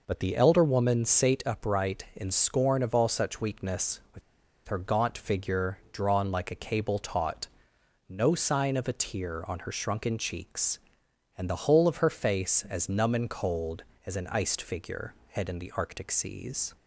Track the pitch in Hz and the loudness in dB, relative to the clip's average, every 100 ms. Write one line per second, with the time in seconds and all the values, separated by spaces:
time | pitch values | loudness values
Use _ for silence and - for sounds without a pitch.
0 | - 92 92 92 135 170 160 127 120 120 | -4 -2 -2 6 6 8 6 4 4 2
1 | 117 - 131 135 - 113 110 98 98 98 | 2 4 4 2 -2 -4 0 0 0 -4
2 | - - 98 - - 131 131 135 120 117 | -12 -8 -4 -2 0 2 2 2 2 4
3 | 117 - 101 - 110 - 95 90 - - | 2 2 -2 -2 -4 -2 -4 -2 -4 -6
4 | - - _ _ _ _ - 98 92 107 | -12 -20 _ _ _ _ -6 -6 0 2
5 | 117 - - 98 98 95 92 92 - - | 2 -2 -2 -2 0 0 0 -4 -14 -2
6 | 101 101 98 92 - 92 - 110 107 104 | 2 2 2 -2 -4 -10 -2 -2 0 -2
7 | - 90 80 - - - _ _ _ _ | -2 -2 -2 -4 -12 -14 _ _ _ _
8 | _ 95 127 175 - 143 139 135 127 - | _ 0 2 2 0 0 0 0 -2 -4
9 | - 98 90 82 87 92 - - - 107 | -6 -4 -4 -6 -6 -6 -6 -6 -4 -2
10 | 117 110 - 87 - - - - - _ | -2 -4 -4 -8 -10 -6 -4 -6 -12 _
11 | _ _ _ - 92 92 - 156 170 - | _ _ _ -8 -4 -2 6 6 6 4
12 | 160 - 117 98 95 - - 92 - 98 | 0 2 0 0 0 -4 -4 -6 -2 0
13 | 113 117 120 - 95 85 82 82 - _ | 2 0 -2 -4 -2 -2 -4 -8 -14 _
14 | - 92 90 - 90 - - 85 - - | -8 -6 -2 -2 -2 -4 -6 -8 -6 -8
15 | - - - - 92 87 90 - 87 - | -10 -14 -8 -6 -4 -6 -6 -4 -4 -6
16 | 95 - 98 101 113 143 - - | -6 -4 -6 -8 -8 -6 -8 -8